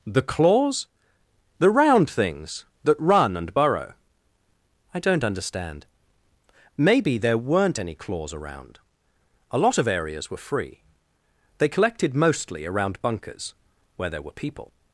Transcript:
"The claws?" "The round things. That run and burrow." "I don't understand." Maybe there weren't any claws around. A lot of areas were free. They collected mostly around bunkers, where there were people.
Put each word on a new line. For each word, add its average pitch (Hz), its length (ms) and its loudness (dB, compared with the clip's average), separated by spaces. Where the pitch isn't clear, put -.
"The 107 160 0
claws?" 233 640 2
"The 185 100 6
round 247 400 6
things. 80 560 -4
That 151 160 4
run 156 380 4
and 85 180 -6
burrow." 113 400 0
"I 180 60 -4
don't 175 240 2
understand." 90 600 -6
Maybe 170 400 2
there 117 200 2
weren't 156 420 0
any 85 180 -6
claws 80 380 -6
around. 69 460 -14
A 120 80 -2
lot 220 200 0
of 123 80 0
areas 78 440 -4
were 95 60 -8
free. 98 440 -8
They 151 100 2
collected 190 460 0
mostly 143 500 0
around 98 360 -4
bunkers, - 540 -6
where 90 140 -6
there 78 120 -8
were 73 100 -14
people. - 420 -12